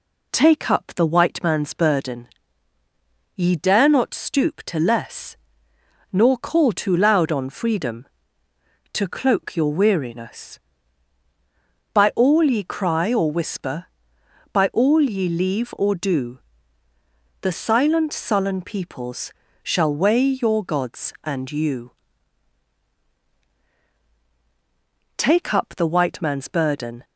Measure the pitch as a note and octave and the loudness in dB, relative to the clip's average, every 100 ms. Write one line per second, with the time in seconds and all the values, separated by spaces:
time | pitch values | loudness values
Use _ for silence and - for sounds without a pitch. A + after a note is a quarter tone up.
0 | _ _ _ - D#4 D#4 - G3+ - - | _ _ _ 2 4 4 2 -2 -2 -2
1 | D#3+ E3+ E3+ - E3+ D#3 D3 - E3 C#3+ | 2 4 2 0 -2 0 -2 0 0 2
2 | C3 A#2+ A#2+ _ _ _ _ _ _ _ | -4 -10 -12 _ _ _ _ _ _ _
3 | _ _ _ - F3+ F3+ F#3 G3+ D4 D4 | _ _ _ -2 0 2 4 4 6 4
4 | - - - C#4 F#3 - - E3 E3+ A3+ | 2 -6 -2 0 0 -2 -6 0 2 0
5 | - - - - _ _ _ _ _ _ | -2 -16 -18 -20 _ _ _ _ _ _
6 | _ F#3 A#3+ C4 - E4 C#4+ F#3 - F3 | _ 2 4 2 0 2 2 0 -2 2
7 | G#3 G3+ D#3+ D3 C3 - A#3 G#3+ B2 A2+ | 4 2 2 -2 -4 -4 -2 -2 -4 -8
8 | - _ _ _ _ _ _ _ _ - | -16 _ _ _ _ _ _ _ _ -6
9 | F#3 - C4 A#3 - - D3+ D3+ G#3 F#3 | -6 -2 0 0 -2 -2 -2 2 2 2
10 | B2 A#2 A#2 - - - _ _ _ _ | -2 -10 -14 -16 -20 -20 _ _ _ _
11 | _ _ _ _ _ _ _ _ _ G#3+ | _ _ _ _ _ _ _ _ _ 2
12 | G#3 - B3+ D#4 D#4 A3+ F3+ - F#3 D#3+ | 4 4 4 4 2 0 -4 -4 0 0
13 | F#3 A#3+ D#3 D#3+ D#3+ - C3+ D3+ - _ | 0 0 0 -2 -6 -6 -6 -8 -10 _
14 | _ _ _ _ _ G3 G3 - C4+ D#4 | _ _ _ _ _ 0 0 2 4 4
15 | C#4 G3 F3+ E3+ F#3 G3+ A#3 - G3+ F#3 | 2 0 -2 0 0 -2 -6 -2 -2 -2
16 | G3 E3 A#2+ B2+ _ _ _ _ _ _ | -2 -2 -2 -10 _ _ _ _ _ _
17 | _ _ _ _ F#3+ E3+ - A3+ D4+ D#4+ | _ _ _ _ -6 -4 0 2 2 2
18 | D#4 - - G3+ G3 F#3+ - G3+ F3 - | 0 -4 -2 -2 0 -4 -6 -8 -8 -8
19 | B2 B2+ - _ _ _ - - D#3 D3 | -10 -10 -14 _ _ _ -6 -2 0 2
20 | G3 A#3 C4+ C4 A3+ A3 F#3 D3+ B2 - | 2 2 0 0 0 -2 -2 -4 -4 -8
21 | - - D#3 C3+ C3 D3 D#3 C3 A#2+ _ | -16 -10 -8 -6 -6 -4 -2 -4 -10 _
22 | _ _ _ _ _ _ _ _ _ _ | _ _ _ _ _ _ _ _ _ _
23 | _ _ _ _ _ _ _ _ _ _ | _ _ _ _ _ _ _ _ _ _
24 | _ _ _ _ _ _ _ _ _ _ | _ _ _ _ _ _ _ _ _ _
25 | _ - A#3 F4 - G3+ - - E3 F3 | _ -6 0 0 0 -4 -4 -4 -2 0
26 | F3 - D#3+ C#3 - E3+ D#3 C#3+ A#2+ A#2+ | 0 -2 -4 -4 -4 -2 -2 -2 -8 -12
27 | - | -18